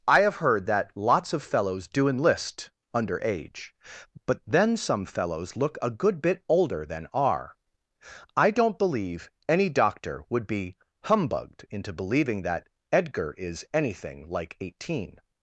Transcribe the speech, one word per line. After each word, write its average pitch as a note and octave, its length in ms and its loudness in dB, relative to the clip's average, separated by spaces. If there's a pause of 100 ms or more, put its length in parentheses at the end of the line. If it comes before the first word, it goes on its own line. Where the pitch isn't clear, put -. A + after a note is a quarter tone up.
I D3+ 140 8
have G3+ 160 2
heard A2+ 300 2
that G2+ 280 0
lots A2+ 380 2
of D3+ 100 -2
fellows F#2+ 460 -2
do C#3 180 2
enlist C3 640 0 (240)
under G2+ 260 -2
age, - 540 -6 (520)
but B2 200 0
then G#3+ 300 4
some G#2+ 280 -2
fellows F2 520 -4
look C#3 260 -2
a A#2+ 80 -2
good F3 300 0
bit F3+ 260 -2
older G#2 380 2
than D#2+ 280 -8
are. A#2 440 0 (800)
I E3 140 6
don't A3+ 280 2
believe G2+ 500 -2 (200)
any F#3 200 4
doctor G#2 600 2
would A#2 180 -2
be G2 300 -4 (260)
humbugged A#2+ 680 0
into G2+ 220 -8
believing G2+ 500 0
that E2+ 260 -4 (240)
Edgar C3 400 0
is F2 400 -8
anything E2+ 560 -4
like E2+ 320 -8
eighteen." G2 580 -8 (240)